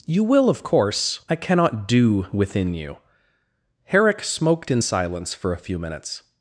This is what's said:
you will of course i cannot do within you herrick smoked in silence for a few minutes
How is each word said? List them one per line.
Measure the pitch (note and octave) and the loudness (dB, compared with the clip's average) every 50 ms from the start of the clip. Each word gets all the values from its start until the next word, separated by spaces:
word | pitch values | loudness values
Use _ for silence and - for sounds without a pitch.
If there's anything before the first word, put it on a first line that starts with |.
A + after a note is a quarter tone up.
| _ | _
you | - D#3+ G3 A3 | -2 0 0 2
will | G#3+ C4+ C#4 C4+ A3+ | 4 4 4 4 4
of | D3 - - | 2 0 -2
course | - - C#3 G#2 G2+ - - - - - - _ | 2 2 2 2 2 0 -2 -4 -4 -6 -8 _
i | - E3+ | -6 -6
cannot | D#3+ - - F#3 F3 E3+ - A#2 G#2+ G2+ | -6 0 0 2 2 2 2 0 -4 -2
do | G2 A#2+ B2 A#2+ A2+ G#2 G2 F#2 - | 2 4 4 6 4 4 2 -2 -2
within | - G2+ G2+ F#2+ - G2+ F#2 F2+ F2 | 0 -2 -2 0 0 -2 -2 -2 -4
you | E2 D2+ C#2+ D2 - _ _ _ _ _ _ _ _ _ _ _ _ _ _ _ _ _ | -6 -8 -10 -12 -14 _ _ _ _ _ _ _ _ _ _ _ _ _ _ _ _ _
herrick | _ - G3 A3 G#3+ G3+ G#3 | _ 2 4 4 4 2 0
smoked | - - - - D#3+ D#3+ E3 E3 - - | -6 -8 -4 -2 0 0 0 0 0 -2
in | C3+ A#2+ | 0 0
silence | A2 - - F#2 F2+ F2 F2 F2 E2+ - - | 0 0 -2 -2 -2 -2 -4 -8 -8 -10 -10
for | - - F#2 F2 | -6 -4 -4 -4
a | E2+ | -4
few | - - F#2 E2+ | -6 -6 -6 -6
minutes | E2+ E2 D#2 C#2+ - - - - _ _ _ _ | -6 -8 -10 -10 -12 -14 -14 -14 _ _ _ _